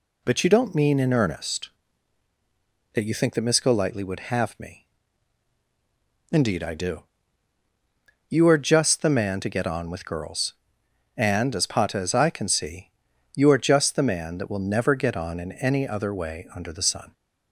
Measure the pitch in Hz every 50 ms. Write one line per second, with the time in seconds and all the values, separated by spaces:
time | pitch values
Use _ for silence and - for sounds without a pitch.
0 | _ _ _ _ _ - 120 - - 180 196 233 262 214 - 151 147 147 143 139
1 | 131 127 127 120 107 82 71 - - - - - - - _ _ _ _ _ _
2 | _ _ _ _ _ _ _ _ _ _ _ _ _ _ _ _ _ _ _ 120
3 | 104 107 110 - 139 123 - 120 110 120 120 - - 135 120 104 95 98 - 98
4 | 98 90 92 - - - 120 120 113 - - _ 120 - - - _ _ _ _
5 | _ _ _ _ _ _ _ _ _ _ _ _ _ _ _ _ _ _ _ _
6 | _ _ _ _ _ _ - 160 135 113 92 85 85 80 85 82 90 90 80 -
7 | _ _ _ _ _ _ _ _ _ _ _ _ _ _ _ _ _ _ _ _
8 | _ _ _ _ _ _ 139 156 165 170 160 151 131 - 156 160 151 - - -
9 | - 160 147 123 104 98 95 98 - 110 98 95 82 87 82 82 85 85 87 92
10 | - - 87 78 76 85 87 - - - _ _ _ _ _ _ _ _ _ _
11 | _ _ _ - 117 104 101 104 120 139 120 90 - - - 123 107 98 - 104
12 | 92 90 - 123 143 165 - - 107 92 - - - 76 85 92 - _ _ _
13 | _ _ _ _ _ _ - 135 135 147 143 123 - - 139 143 - - - -
14 | 143 120 95 85 82 82 87 90 98 - 101 101 95 98 101 113 123 147 139 131
15 | 139 123 104 95 82 82 85 87 87 92 - - - 131 139 139 135 - 107 104
16 | 107 101 101 92 85 80 80 82 95 - - 90 85 85 80 95 - - - -
17 | - - _ _ _ _ _ _ _ _